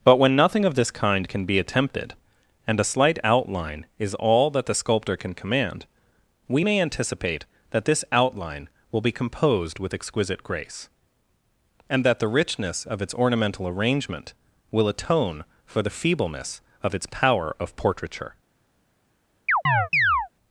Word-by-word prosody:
But 125 0 +10
when 135 0 +6
nothing 185 +8 +5
of 180 -7 +2
this 120 -2 +2
kind 100 -4 0
can 95 -2 -5
be 95 +1 +3
attempted, 130 +8 -1 0.5
and 110 -1 0
a 105 - +3
slight 145 +5 +3
outline 90 -9 0
is 105 -1 -4
all 115 +6 +4
that 135 -2 -1
the - - -1
sculptor 110 -4 0
can 90 0 -9
command, - - -2 0.6
we 140 +7 +2
may 205 +1 +3
anticipate 165 -5 -3 0.3
that 110 - -1
this 155 -1 +2
outline 85 - 0 0.2
will 110 - -1
be 120 - +1
composed 115 - -1
with 95 -1 -7
exquisite - - -4
grace; - - -8 1.0
and 130 -1 +1
that 120 -2 +4
the 115 - 0
richness 115 - -1
of 110 -2 -7
its 100 - -5
ornamental 110 -6 0
arrangement 100 - -2 0.4
will 110 -1 +2
atone 105 - -1 0.2
for - - -2
the - - -3
feebleness 170 +2 -2 0.2
of - - -1
its - - -4
power - - +1
of - - -7
portraiture. - - -4
115 Hz, 145 wpm, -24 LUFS, 95-135 Hz, 1.0 s, But